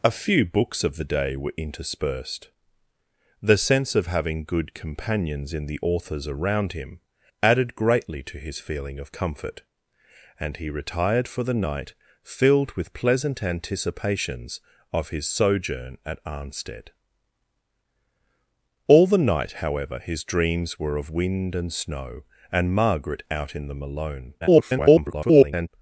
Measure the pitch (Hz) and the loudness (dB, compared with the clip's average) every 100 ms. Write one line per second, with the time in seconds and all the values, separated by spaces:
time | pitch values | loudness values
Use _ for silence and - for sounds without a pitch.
0 | 117 - - 196 87 101 117 - 85 71 | 2 0 2 2 4 2 0 -2 -4 -4
1 | 73 73 69 67 71 - 78 - 78 - | -2 -2 -2 -4 -6 -6 -8 -8 -10 -4
2 | 76 65 - - - _ _ _ _ _ | -4 -4 -10 -14 -16 _ _ _ _ _
3 | _ _ _ _ 101 104 - 135 135 110 | _ _ _ _ 4 4 6 2 4 0
4 | 87 87 80 80 78 85 78 - 80 73 | 2 -2 0 -4 -2 -2 -2 -8 -10 -8
5 | - 107 82 71 71 80 73 76 87 87 | -4 -2 -2 -4 -6 -6 -6 -4 -2 -2
6 | - 76 71 69 92 104 98 80 65 - | -4 -8 -6 -4 0 0 -2 -6 -10 -16
7 | _ _ _ _ 107 123 120 - 110 120 | _ _ _ _ 4 4 0 0 2 2
8 | - 76 65 71 76 - - 73 69 69 | 0 -10 -10 -10 -10 -10 -6 -6 -6 -10
9 | 69 - 87 73 - - _ _ _ _ | -12 -4 -4 -4 -10 -12 _ _ _ _
10 | _ - - _ 76 73 78 73 - 87 | _ -20 -20 _ -8 -6 -6 -6 -6 -2
11 | 92 120 123 - 120 120 92 71 76 _ | 0 0 -2 -4 -2 0 -2 -4 -8 _
12 | _ _ - - 135 143 139 - 82 - | _ _ -20 2 4 4 2 -6 -8 -2
13 | 120 131 147 131 95 85 - 98 87 - | 2 2 0 -2 -2 -4 -4 -4 -4 -4
14 | 104 98 - 64 60 - _ _ _ 85 | -4 -2 -4 -8 -10 -14 _ _ _ -4
15 | 78 78 - - 101 98 90 65 64 65 | -2 -6 -4 2 2 2 -2 -8 -8 -12
16 | - 80 80 73 71 - - 57 - _ | -10 -10 -8 -8 -10 -10 -12 -14 -16 _
17 | _ _ _ _ _ _ _ _ _ _ | _ _ _ _ _ _ _ _ _ _
18 | _ _ _ _ _ _ _ _ - 151 | _ _ _ _ _ _ _ _ 8 8
19 | 185 196 123 78 60 - 78 73 71 62 | 10 4 4 2 -2 -4 -2 -2 -4 -8
20 | - 82 - 87 82 85 85 - 76 73 | -6 -8 -2 0 2 0 -2 -4 -4 -4
21 | 73 80 92 95 92 90 87 - - 71 | -4 -2 0 -2 -2 -4 -4 -6 -6 -8
22 | 65 62 - _ - 92 90 95 113 80 | -8 -12 -16 _ -4 0 2 4 2 2
23 | 73 73 - 76 73 76 71 69 69 71 | -2 -8 -4 -6 -4 -8 -8 -8 -8 -6
24 | 78 69 64 - - 160 - 131 139 156 | -6 -8 -12 -4 6 6 6 2 6 6
25 | - 76 113 151 98 85 85 _ | 4 -4 6 8 8 2 -4 _